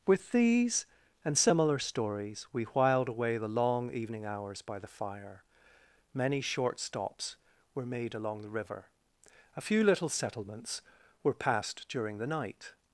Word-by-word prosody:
With 190 Hz, 0 st, +4 dB
these, 235 Hz, -1 st, +5 dB, 0.4 s
and 150 Hz, -3 st, 0 dB
similar 155 Hz, -1 st, +7 dB
stories, 105 Hz, -4 st, -3 dB
we 120 Hz, -, -2 dB
whiled 130 Hz, +2 st, +4 dB
away 115 Hz, -1 st, 0 dB
the 110 Hz, -1 st, -4 dB
long 120 Hz, +2 st, +1 dB
evening 115 Hz, -2 st, -6 dB
hours 100 Hz, -1 st, -7 dB
by 105 Hz, -3 st, -8 dB
the -, -, -13 dB
fire. 100 Hz, -2 st, -10 dB, 0.7 s
Many 135 Hz, +1 st, +1 dB
short 130 Hz, -4 st, 0 dB
stops -, -, -5 dB, 0.4 s
were 135 Hz, -, -4 dB
made 120 Hz, -2 st, -5 dB
along 105 Hz, -1 st, -5 dB
the 105 Hz, -, -12 dB
river. 110 Hz, 0 st, -7 dB, 0.7 s
A -, -, -8 dB
few 215 Hz, 0 st, +3 dB
little 180 Hz, -5 st, +5 dB
settlements 105 Hz, -5 st, -4 dB, 0.4 s
were -, -, +3 dB
passed -, -, -1 dB
during 105 Hz, -1 st, -4 dB
the 115 Hz, -, -4 dB
night. 155 Hz, -4 st, -5 dB
120 Hz, 150 wpm, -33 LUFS, 105-140 Hz, 0.7 s, similar